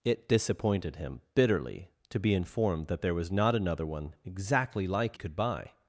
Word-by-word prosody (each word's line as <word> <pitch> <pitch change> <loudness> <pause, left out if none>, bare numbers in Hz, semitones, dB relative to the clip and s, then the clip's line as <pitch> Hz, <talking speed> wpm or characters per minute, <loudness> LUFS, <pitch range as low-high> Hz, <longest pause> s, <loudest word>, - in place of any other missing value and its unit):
It 115 -1 0
disappointed 110 -3 +1
him - - -9
bitterly 105 -7 +2 0.2
to - - -2
be 105 0 +3
informed 90 -3 0
that 85 0 -4
there 90 - +1
was 85 +1 -3
not 105 +4 +4
another 85 -7 -1
one 75 0 -8
exactly 95 +3 0
like 100 +4 -1
could 75 - -10
buy. - - -2
95 Hz, 175 wpm, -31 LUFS, 85-110 Hz, 0.2 s, not